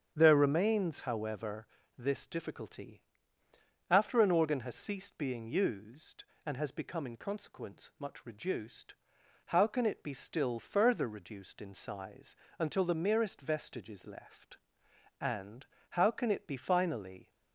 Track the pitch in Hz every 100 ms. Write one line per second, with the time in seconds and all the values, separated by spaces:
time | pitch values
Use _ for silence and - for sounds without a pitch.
0 | _ 151 160 147 143 156 208 220 180 -
1 | - 113 110 107 107 107 110 _ _ -
2 | 123 135 - 165 165 - 107 - 107 104
3 | _ _ _ _ _ _ _ _ _ 185
4 | 214 247 202 170 156 143 120 - - 196
5 | - - 135 120 113 160 185 101 107 143
6 | - - - _ - 127 147 - 147 175
7 | 135 117 - 202 - - 110 98 - _
8 | 143 - 123 107 180 147 110 - - -
9 | _ _ _ _ - 175 220 254 233 -
10 | 151 139 - 165 135 117 - 202 233 196
11 | 123 107 90 101 95 - 101 98 - 101
12 | 95 104 - - - - 160 196 175 165
13 | 185 220 220 - 131 156 - 120 101 101
14 | 107 104 110 - _ - _ _ _ _
15 | _ _ 135 107 98 120 - _ _ -
16 | 202 220 233 202 - 135 - 180 180 120
17 | 92 95 - _ _